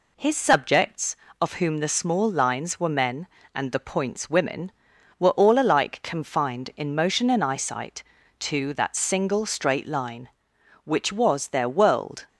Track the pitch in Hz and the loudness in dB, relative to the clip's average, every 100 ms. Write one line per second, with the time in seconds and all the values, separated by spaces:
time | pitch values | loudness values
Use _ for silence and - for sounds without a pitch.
0 | _ _ 285 302 - 156 - 143 - - | _ _ -2 0 2 2 4 2 2 -4
1 | - - - _ 170 - 170 156 147 - | -8 -8 -20 _ -4 0 -2 0 -2 -2
2 | 175 175 220 165 127 127 170 - 170 143 | -2 0 0 2 2 0 -6 -4 -2 0
3 | 127 131 185 _ - 135 135 131 - 170 | 0 -2 -12 _ -12 -8 -4 -4 -2 -4
4 | 131 - - 165 135 - 185 _ _ _ | -4 -6 0 0 0 -6 -12 _ _ _
5 | _ _ 180 - 202 247 247 147 131 - | _ _ 2 6 6 6 4 4 2 -6
6 | - 165 147 160 139 123 127 - 147 147 | -8 -6 -4 -2 -2 -4 -10 -6 -4 0
7 | 175 - 247 240 139 135 - - - - | 0 2 2 2 0 -2 -6 -8 -10 -14
8 | - _ _ _ - 147 139 139 113 - | -20 _ _ _ -4 -2 -2 -2 -2 -2
9 | - 190 190 202 214 - 143 135 - 147 | -2 0 0 -2 -2 -2 0 0 -2 -4
10 | 123 117 127 _ _ _ _ _ - 156 | -4 -10 -18 _ _ _ _ _ -2 -2
11 | - 202 233 143 - 135 123 143 208 120 | -2 0 2 2 -2 -2 0 4 4 4
12 | 98 - - | -2 -14 -18